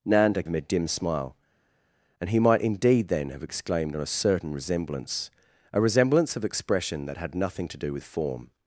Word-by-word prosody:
Nanda 105 Hz, -3 st, +5 dB
him 85 Hz, -, -4 dB
a 80 Hz, -, 0 dB
dim 85 Hz, +3 st, -1 dB
smile, 80 Hz, -6 st, -2 dB, 0.8 s
and 85 Hz, +2 st, -5 dB
he 115 Hz, -, +4 dB
might 115 Hz, -1 st, +6 dB
indeed 115 Hz, 0 st, +3 dB
then 70 Hz, -3 st, -1 dB
have 70 Hz, +2 st, -12 dB
exclaimed 80 Hz, -1 st, -3 dB
on 75 Hz, -, -4 dB
a -, -, -5 dB
certain 85 Hz, -5 st, +1 dB
resemblance, 75 Hz, -1 st, -4 dB, 0.4 s
a 100 Hz, -, +2 dB
resemblance 130 Hz, +8 st, +4 dB
of -, -, -5 dB
expression 75 Hz, -4 st, -2 dB
that 70 Hz, 0 st, -8 dB
had 85 Hz, +1 st, -8 dB
nothing 90 Hz, -1 st, -3 dB
to -, -, -12 dB
do 75 Hz, -, -4 dB
with 70 Hz, -1 st, -8 dB
form. -, -, -6 dB
85 Hz, 185 wpm, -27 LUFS, 75-105 Hz, 0.8 s, might